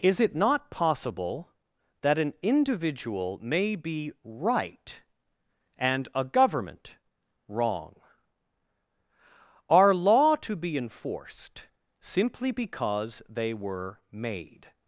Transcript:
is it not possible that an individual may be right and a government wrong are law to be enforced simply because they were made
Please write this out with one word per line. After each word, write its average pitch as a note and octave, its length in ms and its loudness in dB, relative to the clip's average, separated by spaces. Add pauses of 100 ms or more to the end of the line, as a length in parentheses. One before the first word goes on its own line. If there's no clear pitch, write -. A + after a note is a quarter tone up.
is F#3 180 2
it A#3 160 2
not A3+ 360 0
possible B2 800 -2 (520)
that D3 140 4
an D3+ 240 0
individual D#3+ 1000 0
may F3+ 340 -2
be D#3 380 -6 (100)
right C3 760 -4 (760)
and C3 380 0
a C3+ 80 2
government C3 720 0 (540)
wrong G#2 500 -2 (1700)
are F#3+ 240 8
law A#3 440 6
to - 180 -6
be E3 220 -4
enforced - 880 -8 (340)
simply B3 540 -2
because A2+ 760 -4
they A2+ 240 -4
were G2 460 -6 (100)
made G#2 600 -10 (200)